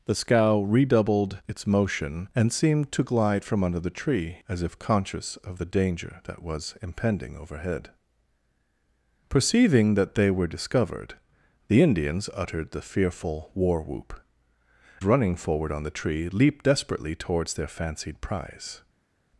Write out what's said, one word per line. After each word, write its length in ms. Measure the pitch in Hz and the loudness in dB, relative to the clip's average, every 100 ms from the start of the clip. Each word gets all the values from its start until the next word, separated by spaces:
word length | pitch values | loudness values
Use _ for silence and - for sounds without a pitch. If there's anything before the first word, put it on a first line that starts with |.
The 100 | - | -2
scow 480 | 107 - 120 110 107 | -4 2 4 6 2
redoubled 760 | 101 117 135 117 107 104 98 98 - | 2 2 4 4 4 2 0 -6 -12
its 200 | 104 - | -6 2
motion, 600 | 101 98 - 71 80 95 | 2 2 -2 -6 -6 -4
and 180 | 127 113 | 2 2
seemed 400 | - 160 151 143 | 2 2 2 0
to 100 | - | -2
glide 420 | 127 117 107 101 | 0 2 2 0
from 180 | - 104 | 0 0
under 160 | 90 87 | 0 0
the 120 | 87 | -4
tree 480 | - - 120 82 82 - | -4 -2 -2 -2 -8 -8
as 140 | 90 | -4
if 160 | 85 - | -4 -6
conscious 580 | - 104 95 82 - - | 0 0 0 -8 -10 -14
of 220 | - 90 | -14 -8
the 80 | |
danger 560 | 90 98 95 87 - - | -2 2 2 0 -8 -14
that 180 | - - | -14 -12
was 360 | 87 78 - - | -8 -8 -8 -12
impending 540 | 90 - 117 101 64 | -12 -4 -2 -2 -4
overhead. 540 | 73 76 73 87 80 - _ _ _ _ _ _ _ _ _ _ _ _ _ _ | -12 -12 -8 -6 -6 -8 _ _ _ _ _ _ _ _ _ _ _ _ _ _
Perceiving 680 | 139 - 233 247 127 107 | 0 4 4 6 6 6
that 200 | 101 92 | 4 2
they 160 | - 101 | 2 2
were 160 | 95 87 | 2 -2
discovered, 680 | 87 - 131 98 - - - _ _ _ _ _ | -4 -2 0 0 -6 -12 -20 _ _ _ _ _
the 140 | 107 | 6
Indians 480 | 156 90 73 85 - | 6 4 0 -4 -6
uttered 380 | - 87 82 78 | -6 -6 -6 -6
the 100 | 80 | -10
fearful 680 | - 101 90 - 87 78 80 | -6 0 0 0 -8 -8 -8
war 280 | 95 90 82 | -2 0 0
whoop, 380 | 76 58 - - _ _ _ _ _ _ _ - | -4 -10 -10 -20 _ _ _ _ _ _ _ -4
running 340 | 95 135 101 85 | 2 4 2 0
forward 360 | - 78 78 | -2 -2 -2
on 100 | 73 | -4
the 80 | 76 | -6
tree, 400 | - 87 78 85 | -6 -4 -2 -4
leaped 340 | 98 143 - | 2 2 2
desperately 520 | 131 139 - - 78 80 | 0 0 -2 -6 -6 -8
towards 400 | - 85 82 - | -4 -2 -2 -6
their 120 | 78 | -8
fancied 540 | - 82 78 - 76 | -6 -8 -6 -12 -12
prize. 600 | - 98 - - - - _ _ _ _ _ | -8 -8 -8 -16 -18 -18 _ _ _ _ _